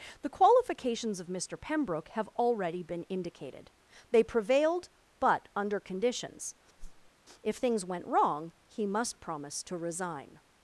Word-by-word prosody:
The 290 Hz, -, -3 dB
qualifications 275 Hz, -, +5 dB
of 180 Hz, -1 st, -11 dB
Mister 180 Hz, -2 st, -5 dB
Pembroke 270 Hz, -, -2 dB
have 220 Hz, -3 st, -3 dB
already 200 Hz, -8 st, 0 dB
been 175 Hz, 0 st, -7 dB
indicated. 180 Hz, -3 st, -9 dB, 0.4 s
They 225 Hz, -1 st, +8 dB
prevailed 280 Hz, -, +3 dB, 0.3 s
but -, -, +4 dB
under 205 Hz, 0 st, -1 dB
conditions. 230 Hz, +7 st, -3 dB, 0.9 s
If 215 Hz, 0 st, -2 dB
things 230 Hz, -7 st, +1 dB
went 180 Hz, -1 st, -7 dB
wrong, 160 Hz, +3 st, +2 dB
he 215 Hz, -3 st, -4 dB
must 220 Hz, +4 st, -1 dB
promise 145 Hz, -4 st, -6 dB
to 180 Hz, -, -8 dB
resign. 170 Hz, -3 st, -6 dB
200 Hz, 130 wpm, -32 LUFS, 175-240 Hz, 0.9 s, They